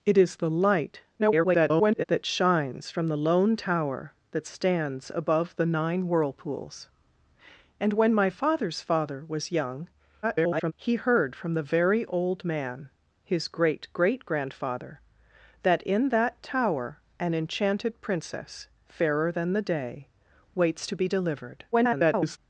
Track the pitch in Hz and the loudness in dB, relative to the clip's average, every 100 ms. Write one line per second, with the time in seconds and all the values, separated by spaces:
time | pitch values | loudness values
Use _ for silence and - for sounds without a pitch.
0 | - 196 175 - 165 160 196 185 139 - | 4 6 4 2 -2 2 2 2 -2 -12
1 | _ _ 214 160 185 175 156 160 214 226 | _ _ 4 4 4 4 4 4 4 2
2 | 240 165 - - 185 170 139 135 - - | 0 0 -2 0 2 4 0 -6 -8 -4
3 | 165 151 151 180 202 220 - 170 147 131 | -2 0 2 4 4 0 -2 -2 -2 -6
4 | 151 _ _ 160 - - 185 175 151 131 | -10 _ _ -8 -8 -2 0 0 -2 -6
5 | - 170 160 160 170 - 165 165 160 180 | -8 -6 0 0 0 -2 0 0 0 -2
6 | 180 170 147 - 156 131 - - - _ | 0 0 0 -4 -8 -8 -8 -16 -20 _
7 | _ _ _ _ - - _ _ 208 208 | _ _ _ _ -20 -20 _ _ 0 2
8 | 220 214 190 185 294 320 190 - - 165 | 4 4 0 0 -2 0 -2 -6 -2 0
9 | 147 135 156 156 - 165 127 131 175 _ | 0 -8 -8 -8 -2 -2 -2 -8 -12 _
10 | _ _ 220 - 170 170 165 - - 233 | _ _ -4 0 0 0 -2 -4 -2 0
11 | 247 240 139 - 170 160 143 165 180 220 | 2 2 0 -4 -4 -4 0 2 2 2
12 | - 180 180 185 175 156 131 127 135 _ | 0 -2 -2 -4 -4 -4 -4 -8 -14 _
13 | _ _ _ 175 - - 165 147 - - | _ _ _ -4 -4 0 0 0 -10 0
14 | 180 262 - 156 139 - 135 123 135 151 | 0 0 -4 -4 -4 -6 -6 -6 -10 -18
15 | _ _ _ _ - _ 190 170 - 202 | _ _ _ _ -20 _ 2 2 2 0
16 | 269 226 240 - - 262 226 143 123 147 | 2 2 0 -4 -6 -2 0 -2 -4 -10
17 | _ _ 175 160 160 - 202 202 233 - | _ _ -2 -2 -4 -2 -2 0 -4 -6
18 | - 180 - - - - - _ _ - | -6 -4 -4 -12 -12 -18 -20 _ _ -2
19 | 160 147 165 170 170 202 208 160 123 135 | 0 2 0 -2 -2 -2 -2 -4 -4 -10
20 | 139 _ _ _ _ 185 170 160 - 180 | -18 _ _ _ _ 0 0 0 -8 -2
21 | 185 190 175 143 123 131 - 233 240 139 | 0 0 -2 -4 -10 -18 0 2 4 4
22 | 165 196 160 - | 4 4 -2 -4